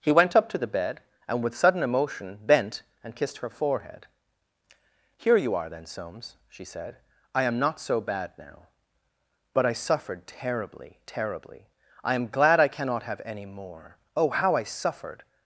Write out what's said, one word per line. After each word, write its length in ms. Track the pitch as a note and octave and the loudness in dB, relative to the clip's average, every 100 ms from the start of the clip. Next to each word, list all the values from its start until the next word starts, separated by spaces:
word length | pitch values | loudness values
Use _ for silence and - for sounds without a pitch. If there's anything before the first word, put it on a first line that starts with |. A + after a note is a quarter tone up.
He 100 | - | 6
went 240 | D3+ F3+ | 6 8
up 140 | F3 D#3+ | 4 4
to 80 | - | -4
the 100 | A2 | -2
bed, 340 | G2 F#2 B2+ _ _ - | -2 -2 -6 _ _ -4
and 160 | A#2+ | -2
with 140 | A#2 - | -2 4
sudden 260 | F3 F3+ | 4 4
emotion 560 | C3+ B2 C#3+ - F#2+ G2+ | 0 0 -2 -6 -12 -10
bent 380 | G#2+ C#3+ G#2 - _ _ | 4 4 4 -10 _ _
and 120 | A#2 | -14
kissed 220 | - C#3+ - | -6 -6 -4
her 120 | A#2+ | -10
forehead. 580 | - D3 C3 - - - _ _ _ _ _ _ _ _ _ _ | -4 -2 -2 -6 -18 -20 _ _ _ _ _ _ _ _ _ _
"Here 220 | _ A3+ A3+ | _ 4 4
you 160 | B2+ | 4
are 160 | F2+ E2 | 0 -2
then, 160 | E2 | -10
Soames," 520 | E2 - E2+ G2+ - - _ | -12 -12 -12 -14 -18 -20 _
she 160 | - | -18
said. 320 | F#2 F2 E2+ - _ _ _ | -12 -10 -10 -14 _ _ _
"I 80 | C3 | 0
am 160 | B2+ A#2+ | 0 2
not 200 | C#3+ - | 0 -2
so 220 | - A#2+ | -2 -2
bad 320 | G#2 G2 F2+ | 0 -4 -6
now. 320 | - D2 D2 - _ _ _ _ _ _ _ _ | -12 -18 -20 -20 _ _ _ _ _ _ _ _
But 140 | C3 B2 | 0 2
I 60 | |
suffered 520 | A#2 - D3+ - F#2 | 0 0 0 0 -10
terribly, 760 | - - B2+ A#2+ G2+ C#2 C2+ - | -12 -8 -4 -4 -6 -10 -18 -18
terribly. 600 | - - A2 F2 - - G#2 _ _ - | -10 -6 -4 -6 -12 -20 _ _ _ -8
I 120 | - | -2
am 120 | B2+ A#2 | 0 0
glad 320 | B2 D3+ E3 | 4 6 6
I 80 | C#3+ | 4
cannot 360 | - C3+ A#2+ | 2 -4 -4
have 180 | A#2+ G2+ | -4 -8
any 220 | - G#2+ | -8 -10
more. 520 | G2+ G2 F#2+ D#2+ D2+ - _ | -12 -12 -14 -14 -18 -20 _
Oh! 160 | - D#3 | 0 0
how 240 | - F#3 | 2 2
I 80 | C#3+ | 0
suffered!" 600 | A2 - F3 - - - - _ | -2 -4 -4 -4 -14 -14 -20 _